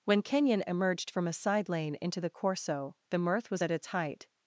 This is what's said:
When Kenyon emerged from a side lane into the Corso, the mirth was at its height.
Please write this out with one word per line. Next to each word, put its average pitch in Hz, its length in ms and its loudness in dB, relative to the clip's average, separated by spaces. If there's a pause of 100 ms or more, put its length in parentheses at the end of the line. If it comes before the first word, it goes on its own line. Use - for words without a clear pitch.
When 202 200 4
Kenyon 269 420 4
emerged 180 460 0
from 180 160 0
a 165 60 -2
side 202 360 0
lane 156 320 -2
into 180 180 -4
the 170 120 -2
Corso, 147 640 -4 (160)
the 180 80 0
mirth 180 320 0
was 185 100 -2
at 170 120 0
its 160 160 -4
height. 165 420 -6 (200)